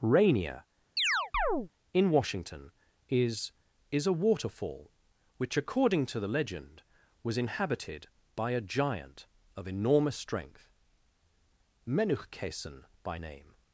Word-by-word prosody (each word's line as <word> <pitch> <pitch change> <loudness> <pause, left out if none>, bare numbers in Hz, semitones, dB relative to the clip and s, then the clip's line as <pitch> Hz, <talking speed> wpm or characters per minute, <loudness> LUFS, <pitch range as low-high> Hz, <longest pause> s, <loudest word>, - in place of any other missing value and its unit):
Rainier, - - +5 1.3
in 185 +1 +6
Washington, 90 - 0 0.4
is 120 -4 +1 0.4
is 145 +6 +1
a 185 -3 +3
waterfall 220 +4 0 0.5
which, - - -2
according 235 - +3
to 120 - -5
the 100 -1 -3
legend, 85 - -3 0.4
was 115 +1 -2
inhabited 120 -3 -3 0.3
by 110 +2 -2
a 120 -5 -2
giant 100 - -2 0.3
of 95 - -10
enormous 130 +9 +3
strength - - -7 1.1
Menuhkesen 65 -2 -2 0.2
by 85 -2 -5
name. 75 -3 -13
115 Hz, 100 wpm, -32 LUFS, 90-145 Hz, 1.3 s, in